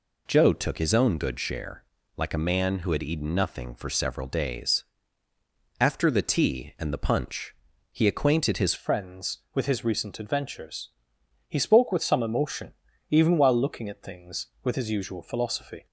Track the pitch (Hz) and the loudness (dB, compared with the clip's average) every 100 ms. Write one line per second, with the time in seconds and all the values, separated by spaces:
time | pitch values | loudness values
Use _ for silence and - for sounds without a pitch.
0 | _ _ - 147 147 82 - - 80 110 | _ _ 0 4 4 4 -2 -2 2 4
1 | 127 80 69 64 - 62 52 - _ _ | 4 2 -2 -4 -6 -6 -8 -14 _ _
2 | _ - 80 78 85 92 92 95 87 76 | _ -6 -2 0 0 2 0 0 0 -2
3 | 73 80 73 87 92 - 62 58 71 - | -2 -4 -2 0 0 -4 -10 -8 -6 -4
4 | 67 64 67 80 69 60 - - - _ | -4 -4 -4 -2 -2 -4 -4 -4 -4 _
5 | _ _ _ _ _ _ _ _ 135 - | _ _ _ _ _ _ _ _ 0 2
6 | 165 113 - - 123 71 67 - 78 71 | 2 2 0 2 2 0 -10 -6 -4 0
7 | - 110 62 - - _ _ _ _ - | 0 0 -2 -10 -12 _ _ _ _ 0
8 | 104 - 147 160 - - - - - 120 | 0 2 2 2 0 0 -2 -2 -2 -2
9 | 92 92 - - _ 135 135 123 117 107 | -4 -10 -10 -10 _ -4 -2 0 0 -2
10 | 104 - 107 143 139 - 80 - - _ | -4 -10 -4 -4 -4 -10 -12 -12 -14 _
11 | _ _ _ _ _ 143 - 220 247 170 | _ _ _ _ _ -4 6 6 6 -2
12 | - 135 113 117 147 - 90 _ _ _ | 0 0 2 0 -2 -6 -12 _ _ _
13 | _ 156 160 170 135 120 135 - 107 101 | _ 4 4 6 6 4 0 -4 -10 -8
14 | - 90 90 90 - _ 127 127 110 104 | -12 -14 -10 -12 -12 _ -4 -2 -2 -2
15 | 92 92 - 120 120 - - 85 _ | -2 -8 -6 -4 -2 -4 -8 -16 _